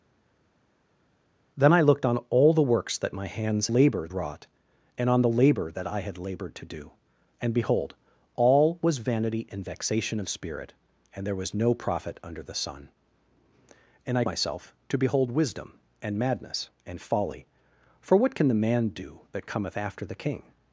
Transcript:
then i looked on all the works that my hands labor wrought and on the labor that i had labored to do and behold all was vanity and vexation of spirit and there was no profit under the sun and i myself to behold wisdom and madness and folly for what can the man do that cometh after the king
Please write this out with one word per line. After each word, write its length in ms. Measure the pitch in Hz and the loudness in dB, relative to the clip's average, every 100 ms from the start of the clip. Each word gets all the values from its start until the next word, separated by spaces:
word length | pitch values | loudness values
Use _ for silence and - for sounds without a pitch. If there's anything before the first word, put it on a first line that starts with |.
| _ _ _ _ _ _ _ _ _ _ _ _ _ _ _ - | _ _ _ _ _ _ _ _ _ _ _ _ _ _ _ 4
then 160 | 143 | 6
i 100 | 170 | 8
looked 220 | 147 135 | 6 4
on 120 | 127 120 - | 2 0 2
all 220 | 123 147 | 4 6
the 100 | 160 | 6
works 340 | 139 113 - - | 4 2 0 -6
that 140 | - | -6
my 140 | 98 95 | -6 -8
hands 420 | - 110 107 104 | -4 0 0 2
labor 420 | 120 143 104 80 | 4 4 4 -6
wrought 360 | 92 80 73 - _ _ _ _ - | -6 -6 -8 -18 _ _ _ _ -4
and 120 | 123 | 2
on 120 | 123 | 2
the 80 | 120 | 2
labor 420 | 117 139 117 82 | 4 4 4 -4
that 160 | 85 92 | -8 -6
i 140 | 104 | -6
had 160 | 92 90 | -6 -8
labored 360 | 95 90 90 - | -8 -8 -10 -12
to 80 | |
do 260 | 85 80 73 _ _ _ _ _ | -12 -12 -14 _ _ _ _ _
and 140 | 120 | -2
behold 400 | 117 110 110 71 - _ _ _ | 0 0 0 -2 -12 _ _ _
all 440 | - 123 139 156 170 | 2 4 6 4 2
was 160 | 170 139 | -2 -2
vanity 500 | 113 113 113 113 - | -2 -2 -2 -4 -6
and 140 | 98 | -10
vexation 560 | 92 82 - 110 - 110 | -10 -8 -2 -2 -2 -6
of 100 | 95 | -6
spirit 440 | - 85 71 67 _ _ _ _ | -8 -8 -8 -12 _ _ _ _
and 100 | - | -8
there 120 | 98 95 | -6 -4
was 180 | 92 | -4
no 200 | 104 117 | 0 0
profit 440 | 120 - 85 85 - | 2 -2 -4 -4 -12
under 220 | 85 82 | -14 -12
the 120 | 76 | -10
sun 340 | - 80 69 71 _ _ _ _ _ _ _ _ _ _ _ | -8 -8 -10 -20 _ _ _ _ _ _ _ _ _ _ _
and 140 | - 123 | -2 0
i 60 | |
myself 500 | 113 85 - 71 - _ _ | 0 -2 -4 -6 -12 _ _
to 100 | 135 | 0
behold 320 | 127 139 127 | 2 2 0
wisdom 480 | 123 139 - - - _ _ | 0 -2 -4 -14 -20 _ _
and 160 | 107 104 | -6 -2
madness 520 | 127 110 - - - _ - | -2 -2 -6 -10 -10 _ -14
and 120 | 87 | -14
folly 460 | - 110 90 67 - _ _ _ _ _ | -2 -2 -2 -6 -18 _ _ _ _ _
for 160 | - 190 | 2 4
what 180 | 262 | 4
can 140 | 262 143 | 2 2
the 60 | 110 | 2
man 320 | 110 120 113 | 2 0 0
do 320 | 95 90 78 _ | -4 -14 -16 _
that 160 | 98 - | -10 -6
cometh 320 | 110 98 - | -6 -4 -6
after 260 | 104 - | -8 -8
the 140 | 98 95 | -12 -6
king 240 | 156 101 - _ _ | -6 -6 -12 _ _